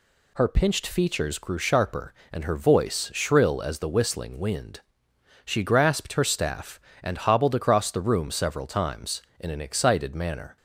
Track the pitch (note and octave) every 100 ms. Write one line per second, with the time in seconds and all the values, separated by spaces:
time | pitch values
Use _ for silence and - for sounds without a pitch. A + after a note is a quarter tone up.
0 | _ _ _ - B2 - G3 - - -
1 | F3+ - D2+ D2+ - F2+ - C3+ G2 D2
2 | - _ _ - D#2+ D2+ D3+ B2+ A1 -
3 | - - - D3 G2 C#2 D2+ D#2+ E2 F#2+
4 | A#2 - A#1 B1+ G2+ F2 A1+ - _ _
5 | _ _ _ _ - A#2 F#2 A#2+ D3+ D3
6 | - - C#3 - D2+ B1 - - _ -
7 | - F2+ - A2+ C#3 B2 - G#2+ - -
8 | G#2 G#2 D2 - D#2+ D2+ C2+ G2+ E2 A1
9 | D2+ - _ _ F2 D2+ C#2+ - C3 F#2+
10 | C#2 D2 E2+ C#2 B1 _